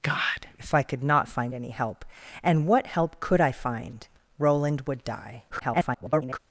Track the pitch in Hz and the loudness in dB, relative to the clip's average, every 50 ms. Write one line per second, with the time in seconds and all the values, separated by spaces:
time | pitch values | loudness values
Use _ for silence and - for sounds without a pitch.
0 | - 143 - - - - - - - - - - - - - 147 131 - 139 123 | 0 0 0 0 0 -2 -2 -4 -8 -16 -18 -16 -6 0 2 2 2 0 -4 -2
1 | 135 143 147 147 - - - 127 120 120 127 123 120 120 117 - 127 110 107 _ | 2 4 4 4 2 2 -4 -4 -4 -4 -4 -8 -8 -10 -4 -4 -4 -4 -4 _
2 | - - - - - - - - - 175 165 156 147 165 226 262 - - - 175 | -14 -16 -16 -18 -20 -18 -18 -2 2 4 4 4 6 6 4 4 4 0 0 0
3 | 165 - - - - - 185 180 165 135 123 - - 131 117 113 123 120 120 110 | 0 0 -2 -8 0 2 4 6 4 4 2 -2 -4 -4 -4 -4 -6 -10 -14 -14
4 | - _ _ _ _ _ _ - 147 147 147 143 143 147 147 139 131 - 139 123 | -18 _ _ _ _ _ _ 2 4 4 4 4 2 0 0 -2 -2 -4 -6 -6
5 | _ - 107 - - 107 120 117 _ _ - - - 131 113 - - - 123 _ | _ -8 -8 -8 -10 -14 -16 -18 _ _ -12 -6 -4 0 0 2 0 0 -4 _
6 | - 131 - 156 135 131 - - _ _ | -2 0 0 0 0 -2 -10 -10 _ _